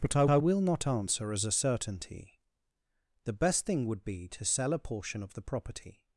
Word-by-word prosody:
But - - -1
I 140 0 +7
I 145 0 +7
will 180 +7 +4
not 175 -6 +1
answer 105 -3 0
as 105 0 +1
a 110 - -2
certainty. 105 - -2 0.9
The 115 - -4
best 175 - +2
thing 155 - -1
would 110 -3 -5
be 90 -4 -9
to 110 - -12
sell 130 - +2
a 165 - 0
portion 105 -1 -7
of 100 +1 -13
the - - -11
property. - - -10
115 Hz, 205 wpm, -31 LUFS, 100-145 Hz, 0.9 s, I